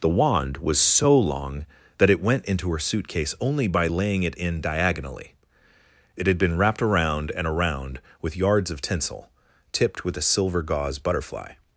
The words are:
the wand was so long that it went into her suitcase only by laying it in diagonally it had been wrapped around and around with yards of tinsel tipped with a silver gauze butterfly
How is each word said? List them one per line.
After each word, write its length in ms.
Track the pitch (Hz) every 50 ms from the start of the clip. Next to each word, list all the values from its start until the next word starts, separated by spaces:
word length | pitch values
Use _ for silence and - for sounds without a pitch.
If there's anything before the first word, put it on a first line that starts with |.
the 80 | - 80
wand 480 | 85 104 147 147 113 78 67 67 67
was 240 | 67 82 78 78 -
so 360 | - - - - 147 143 143
long 480 | 135 104 78 69 67 71 69 69 76 78 - - - _ _ _
that 120 | - 101 95
it 120 | 98 82
went 240 | 90 110 127 131 -
into 260 | - 98 82 - 90
her 80 | 82 78
suitcase 560 | - - - 107 92 - - 82 76 76 - -
only 280 | 110 131 147 147 127
by 200 | 95 82 90 85
laying 380 | 82 85 90 101 104 101 95 90
it 120 | 82 -
in 260 | - 87 87 82 82
diagonally 720 | 78 80 78 80 87 92 82 69 64 67 62 50 - - _ _ _ _ _ _ _ _ _ _ _ _ _ _ _ _ _
it 120 | - 90
had 100 | 95 92
been 200 | 82 95 87 85
wrapped 240 | 85 98 107 110 -
around 500 | 120 107 101 85 80 78 76 76 76 -
and 140 | - - 87
around 540 | 80 78 82 87 85 73 67 67 67 65 - _ - - _
with 160 | - 80 -
yards 340 | 90 92 98 104 104 92 -
of 80 | 82 71
tinsel 500 | - - 95 80 - - - 50 - _ _ _ _ _ _ _ _ _
tipped 320 | - - 120 - - - -
with 120 | 90 85
a 60 | -
silver 400 | - - - 104 95 95 87 87
gauze 380 | 80 80 82 73 71 69 67 69
butterfly 540 | - 85 - 69 - - - 53 50 50 - _ _ _ _